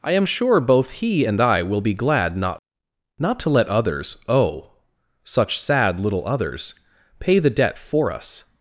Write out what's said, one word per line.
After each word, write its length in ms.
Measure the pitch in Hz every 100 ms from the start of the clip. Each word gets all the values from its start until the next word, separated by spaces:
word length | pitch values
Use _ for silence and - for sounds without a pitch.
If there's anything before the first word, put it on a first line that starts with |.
I 100 | 143
am 120 | 185
sure 340 | 190 - 247 208
both 320 | 123 127 131
he 340 | - 233 185
and 180 | 113 104
I 220 | 120 92
will 180 | 87 104
be 120 | 107
glad 440 | 98 123 143 90 90
not 220 | 92 82 _ _ _ _ _ _
not 220 | 170 240
to 80 | 160
let 180 | 135 107
others, 500 | 104 110 71 69 - -
oh! 420 | 131 95 73 - _ _ _ _ _
such 360 | - - 107 -
sad, 400 | - 143 104 90
little 260 | 101 95
others, 480 | 95 131 82 62 - - _ _ _ _
pay 200 | - 190
the 100 | 151
debt 300 | 117 120 -
for 360 | - 151 120
us. 320 | 65 - - - _